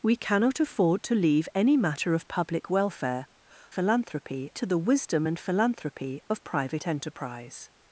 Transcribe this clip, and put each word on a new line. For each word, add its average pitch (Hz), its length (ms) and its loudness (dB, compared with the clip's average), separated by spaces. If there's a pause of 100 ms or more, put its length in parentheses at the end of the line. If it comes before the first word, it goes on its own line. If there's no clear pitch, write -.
We 220 120 4
cannot 220 440 0
afford 190 440 2
to 240 120 0
leave 160 380 4
any 247 240 4
matter 170 380 0
of 165 120 -4
public 165 440 -4
welfare 147 560 -2 (420)
philanthropy 185 840 -2
to - 140 -6
the 180 100 2
wisdom 170 500 2
and 165 140 -2
philanthropy 175 920 -2
of 214 140 -4
private 147 420 -2
enterprise. 131 840 -8 (220)